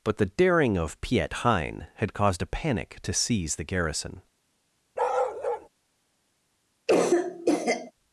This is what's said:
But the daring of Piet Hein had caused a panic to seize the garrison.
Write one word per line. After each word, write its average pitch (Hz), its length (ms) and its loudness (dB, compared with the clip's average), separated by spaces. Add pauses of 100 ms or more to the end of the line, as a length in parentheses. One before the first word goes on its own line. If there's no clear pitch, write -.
But 107 140 -2
the 107 80 2
daring 156 520 4
of 80 240 -2
Piet - 440 -2
Hein 73 500 0
had - 200 -4
caused 101 260 2
a 92 60 -4
panic - 560 -4
to 104 100 -4
seize 92 440 -2
the 85 60 -8
garrison. 87 580 -4 (4000)